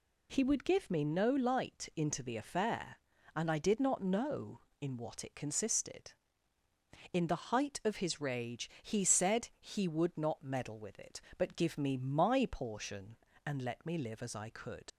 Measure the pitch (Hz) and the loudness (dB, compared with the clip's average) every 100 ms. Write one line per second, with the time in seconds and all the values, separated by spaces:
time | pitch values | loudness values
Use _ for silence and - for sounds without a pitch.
0 | _ _ _ - 262 269 - 370 - 165 | _ _ _ 0 4 2 4 2 2 0
1 | 147 170 220 277 240 262 - _ - - | 2 4 2 4 2 0 -2 _ -10 -2
2 | 151 - 127 113 - 170 226 175 - - | 0 0 -4 -6 -2 0 0 -2 -6 -14
3 | _ _ - - 165 156 180 226 269 247 | _ _ -10 -2 0 2 4 4 2 2
4 | 190 190 294 135 107 110 _ _ 143 123 | 2 0 0 -4 -6 -12 _ _ -6 -6
5 | 113 - - - 147 - 220 - - - | -8 -8 -12 -8 -4 -2 0 0 -2 -12
6 | - - _ _ _ _ _ _ _ - | -18 -20 _ _ _ _ _ _ _ -20
7 | - 180 170 170 - 240 285 - 220 208 | -4 0 2 0 2 2 2 0 -2 0
8 | 175 - 143 123 120 120 - - - 214 | -2 -2 -2 -2 -4 -6 -10 -12 -2 2
9 | 185 - 185 226 - _ - - 180 156 | 4 6 6 2 -2 _ -8 -2 0 2
10 | 175 - 156 - 135 135 117 110 104 - | 0 2 -2 -2 -4 -4 -4 -8 -12 -12
11 | - - - - 131 - 170 - 139 135 | -16 -16 -16 -2 -2 2 0 2 2 2
12 | 127 147 190 262 240 - 123 104 - 101 | 0 4 6 6 2 0 -6 -6 -8 -8
13 | 98 113 _ - - 139 123 - 160 170 | -10 -18 _ -10 -6 -4 -4 -6 -4 -4
14 | 113 110 120 107 110 - - 85 - | -4 -6 -8 -8 -10 -10 -10 -10 -12